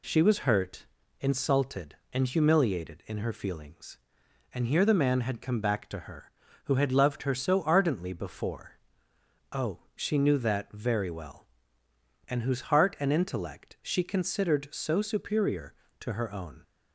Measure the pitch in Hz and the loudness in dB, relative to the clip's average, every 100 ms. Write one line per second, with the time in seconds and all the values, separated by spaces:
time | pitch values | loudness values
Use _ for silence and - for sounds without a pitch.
0 | - 160 180 208 - 104 92 - - _ | 0 4 4 4 2 2 2 -10 -20 _
1 | _ _ 135 135 - 139 131 101 78 - | _ _ -2 -2 2 0 0 -6 -12 -18
2 | _ 131 127 160 151 160 120 90 80 78 | _ -2 0 2 4 4 4 0 -6 -14
3 | - 107 113 107 98 82 76 82 - - | -8 -4 -4 -4 -4 -6 -10 -16 -20 -20
4 | _ _ _ _ _ 123 120 156 202 202 | _ _ _ _ _ -4 0 4 4 4
5 | 131 127 120 120 - 120 104 104 - 95 | 4 2 0 -6 -4 -2 0 -2 -4 -10
6 | - 76 - _ _ - - 131 139 131 | -10 -16 -18 _ _ -18 -2 0 2 4
7 | 143 - 143 127 - 185 156 180 175 107 | 4 2 -4 -2 0 0 4 2 2 -2
8 | 90 87 95 - 101 80 - _ _ _ | -6 -6 -8 -4 -4 -4 -12 _ _ _
9 | _ _ _ _ _ 135 120 87 _ - | _ _ _ _ _ -4 -4 -6 _ -12
10 | - 147 143 143 117 101 - 104 113 113 | -2 2 4 4 2 0 -4 -6 -2 0
11 | 92 80 76 - _ _ _ _ _ _ | -2 -6 -10 -14 _ _ _ _ _ _
12 | _ _ - 123 120 123 - 151 190 - | _ _ -6 -4 -2 -2 2 4 4 2
13 | 139 151 180 113 82 71 - - - - | 0 2 0 -4 -6 -10 -20 -18 -4 -4
14 | 175 196 175 - 180 147 - - - 170 | -2 -2 -2 -2 0 0 -2 -10 -2 -2
15 | 208 214 - 214 185 90 73 _ _ _ | 0 -4 -2 0 0 -2 -8 _ _ _
16 | - 104 117 101 87 67 - _ _ | -6 -4 -4 -6 -8 -12 -20 _ _